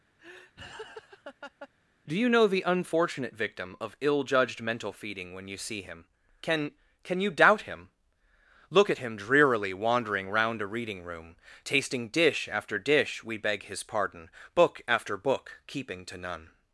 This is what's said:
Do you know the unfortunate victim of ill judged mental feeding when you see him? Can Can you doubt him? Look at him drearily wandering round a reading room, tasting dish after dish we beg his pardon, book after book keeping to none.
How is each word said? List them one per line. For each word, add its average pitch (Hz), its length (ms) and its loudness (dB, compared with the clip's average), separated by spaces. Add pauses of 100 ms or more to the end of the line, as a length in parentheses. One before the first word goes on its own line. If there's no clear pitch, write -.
(2000)
Do 151 60 -4
you 240 140 2
know 233 180 6
the 190 160 2
unfortunate 165 720 0
victim 95 460 -6
of 107 200 -10
ill 147 220 2
judged 127 380 2
mental 113 320 -4
feeding 92 420 -12
when 95 140 -12
you 98 80 -10
see 104 260 -8
him? 82 220 -16 (360)
Can 151 300 -2 (320)
Can 185 180 -4
you 202 120 0
doubt 170 300 6
him? 87 260 -12 (840)
Look 196 180 4
at 160 100 0
him 113 180 -6
drearily 110 580 4
wandering 104 560 0
round 110 320 0
a 101 60 -2
reading 107 340 -8
room, 85 320 -12 (300)
tasting 123 460 -2
dish 156 360 2
after 107 320 -4
dish 139 460 2
we 110 140 -8
beg 104 260 -2
his - 180 -10
pardon, 90 460 -4 (260)
book - 320 4
after 110 300 0
book - 500 -2
keeping 92 380 -8
to 92 140 -14
none. 87 320 -10 (240)